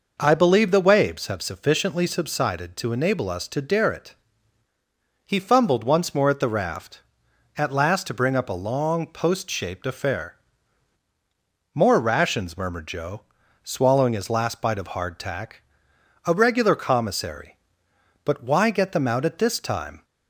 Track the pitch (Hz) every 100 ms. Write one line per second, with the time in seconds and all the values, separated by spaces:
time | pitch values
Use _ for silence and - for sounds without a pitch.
0 | _ - 143 156 175 196 220 196 180 208
1 | 104 82 - 95 - 98 143 151 196 170
2 | 175 - 151 - 123 87 87 - 120 117
3 | 170 214 98 90 - 151 135 202 196 87
4 | - _ _ _ _ _ _ _ _ _
5 | _ _ _ 196 - 254 220 123 110 160
6 | 175 147 139 139 127 107 87 76 - -
7 | _ _ _ _ _ - 147 139 151 185
8 | - 107 127 131 123 90 101 131 156 165
9 | 160 - 165 185 - - 90 92 131 -
10 | 139 101 82 _ _ _ _ _ _ _
11 | _ _ _ _ _ _ _ 135 214 220
12 | 113 120 170 127 90 82 92 85 80 87
13 | 82 104 _ _ _ _ - - 131 135
14 | 127 110 - 113 117 - 117 104 85 95
15 | 90 85 98 87 113 - _ _ _ _
16 | _ _ - 170 233 233 214 151 - 123
17 | 110 - 87 73 - _ _ _ _ _
18 | _ _ - 147 120 156 220 202 190 175
19 | 131 120 160 - 233 - - 98 76 78
20 | _ _